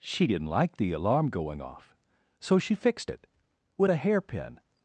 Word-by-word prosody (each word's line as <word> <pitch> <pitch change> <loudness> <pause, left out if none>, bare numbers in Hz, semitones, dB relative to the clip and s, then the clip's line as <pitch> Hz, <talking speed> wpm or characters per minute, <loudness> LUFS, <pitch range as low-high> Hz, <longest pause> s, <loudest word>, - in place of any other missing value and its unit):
She - - +1
didn't 80 - -1
like 165 - 0
the 95 -6 -1
alarm 140 - +2
going 75 - -6
off. 65 -1 -16 0.4
So 190 - +3
she 185 +4 +1
fixed 225 +2 -1
it. - - -10 0.5
With 195 0 +4
a 185 - +4
hairpin." 195 +3 -2
160 Hz, 175 wpm, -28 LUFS, -, 0.5 s, With